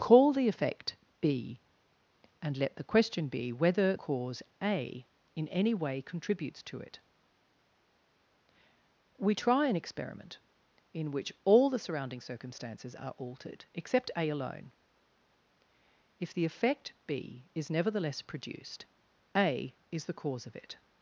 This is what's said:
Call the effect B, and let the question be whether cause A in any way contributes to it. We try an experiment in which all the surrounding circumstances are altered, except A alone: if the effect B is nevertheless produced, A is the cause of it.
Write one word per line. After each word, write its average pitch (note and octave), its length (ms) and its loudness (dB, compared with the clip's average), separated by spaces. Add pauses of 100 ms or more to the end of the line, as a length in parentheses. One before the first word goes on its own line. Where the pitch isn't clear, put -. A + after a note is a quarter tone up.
Call C4+ 320 10
the C4 140 2
effect - 500 -2 (240)
B, B2+ 380 0 (800)
and C#3+ 160 -4
let C#3 200 -2
the D3+ 60 -8
question G3 440 2
be B2 260 -4
whether F3+ 420 2
cause B2+ 460 -4 (200)
A E3+ 440 -4 (280)
in D#3 140 -4
any G#3+ 260 2
way C#3 280 -2
contributes - 640 -6
to - 140 -12
it. - 220 -14 (2250)
We G#3 160 2
try C4+ 320 2
an A3+ 80 2
experiment - 640 -8 (540)
in D#3 180 -4
which C#3 220 -4 (100)
all A#3+ 260 8
the B3+ 100 0
surrounding C3 420 -6
circumstances B2 760 -10
are C3+ 220 -10
altered, - 480 -12 (100)
except - 420 -2
A E3 120 0
alone: C#3 420 -6 (1500)
if F3 120 -4
the E3+ 120 0
effect - 480 -2 (120)
B B2+ 480 -8
is D#3 160 -6
nevertheless F3 520 0
produced, - 640 -12 (520)
A C3+ 380 0 (160)
is D#3+ 140 -6
the - 140 -8
cause C3 280 -4
of A2 80 -16
it. - 220 -16 (240)